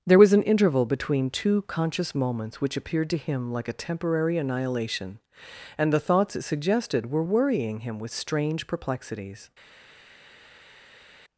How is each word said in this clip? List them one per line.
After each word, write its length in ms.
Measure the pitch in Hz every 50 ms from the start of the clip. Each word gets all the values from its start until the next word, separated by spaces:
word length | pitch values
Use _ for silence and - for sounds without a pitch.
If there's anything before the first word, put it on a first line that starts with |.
| _
There 120 | 180 185
was 160 | 185 208 190
an 100 | 196 208
interval 440 | - - 214 202 208 175 135 131 123
between 460 | 110 139 131 - - 147 135 131 131
two 320 | - - - 202 - 104 -
conscious 500 | - - 165 165 160 - - 175 - -
moments 480 | 143 127 127 120 113 110 110 - -
which 160 | 139 135 -
appeared 320 | 139 - - - 160 160 156
to 80 | 170
him 340 | 151 - - 143 127 123 120
like 160 | 120 120 117
a 120 | - 117 -
temporary 580 | - - 170 165 175 170 165 160 160 165 170
annihilation, 840 | 170 143 135 127 127 131 127 127 120 113 110 - - 95 92 101 110 _ _ _ - - - - - - - -
and 160 | - 151 156
the 80 | 147 151
thoughts 360 | - - 180 185 202 202 -
it 80 | 185 147
suggested 680 | - 156 147 147 185 208 240 226 - - 120 107 120
were 120 | 143 160
worrying 580 | 165 175 202 233 269 285 254 160 117 110 107 110
him 180 | 110 117 110
with 140 | 104 110 113
strange 560 | - - - - 156 151 147 151 156 160 -
perplexities. 840 | - 175 165 - - 131 127 - - 113 104 98 98 98 - - _ _ - - - - - - - - - - - - - - - - - - - - - - - - - - - - - - - - - - _ _